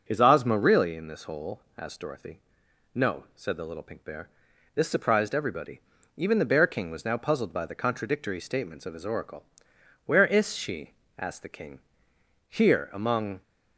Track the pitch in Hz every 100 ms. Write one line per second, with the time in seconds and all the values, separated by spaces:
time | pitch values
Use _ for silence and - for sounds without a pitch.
0 | _ 107 120 147 120 107 135 208 90 80
1 | 80 78 - 78 80 - _ - 78 -
2 | 78 69 - 78 _ _ _ _ _ 120
3 | 127 69 - _ - 82 80 78 - 80
4 | - 78 - _ _ _ _ - 160 -
5 | - 107 107 143 143 85 76 - _ _
6 | _ - 185 220 127 139 170 - 85 80
7 | 113 117 - 151 104 90 80 - 123 127
8 | 110 147 - 90 - 131 95 78 90 80
9 | 92 110 - 78 _ _ _ _ _ _
10 | - 160 196 202 208 - - 85 67 _
11 | _ - 92 - - - 76 67 _ _
12 | _ _ _ _ _ - 220 98 71 98
13 | 113 117 104 95 _ _ _